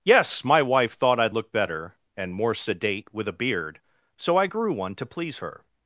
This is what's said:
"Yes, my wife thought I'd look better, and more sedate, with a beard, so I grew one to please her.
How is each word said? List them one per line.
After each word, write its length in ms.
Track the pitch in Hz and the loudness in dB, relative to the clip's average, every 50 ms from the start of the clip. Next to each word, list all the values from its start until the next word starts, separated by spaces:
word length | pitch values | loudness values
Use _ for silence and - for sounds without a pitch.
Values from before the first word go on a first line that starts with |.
| _ | _
"Yes, 400 | 185 240 240 165 - - - - | 8 6 6 6 2 -4 -4 2
my 200 | 127 151 160 143 | 4 4 4 4
wife 300 | 123 131 131 123 113 - | 4 4 2 2 2 0
thought 260 | _ 131 127 123 117 | _ 2 2 4 4
I'd 160 | 113 110 | 2 0
look 180 | 107 113 110 _ | 0 -4 -6 _
better, 460 | - 107 101 87 82 80 80 85 _ _ _ _ _ | -2 -2 -2 -2 -4 -10 -10 -12 _ _ _ _ _
and 160 | - 95 90 | -10 -8 -8
more 220 | 90 101 110 117 107 | -4 -2 -2 -2 -2
sedate, 580 | - - - 101 85 113 107 98 101 - - | -2 -4 -6 -4 -2 -2 -4 -4 -4 -10 -12
with 140 | - 107 104 | -8 -6 -6
a 60 | 101 | -6
beard, 480 | 87 - 117 131 110 87 80 78 78 - _ _ _ _ _ _ _ | -6 -6 -4 -4 -4 -4 -6 -8 -14 -18 _ _ _ _ _ _ _
so 200 | _ - - 170 | _ -2 0 2
I 100 | 185 196 | 2 0
grew 260 | 185 190 220 233 214 | 0 -4 -4 -4 -4
one 240 | 156 101 92 95 98 | -4 -4 -6 -8 -8
to 120 | - 131 | -10 -12
please 320 | 120 - 170 170 160 123 - | -10 -8 -10 -8 -8 -10 -10
her. 260 | 92 78 - - _ _ _ _ _ | -12 -12 -12 -16 _ _ _ _ _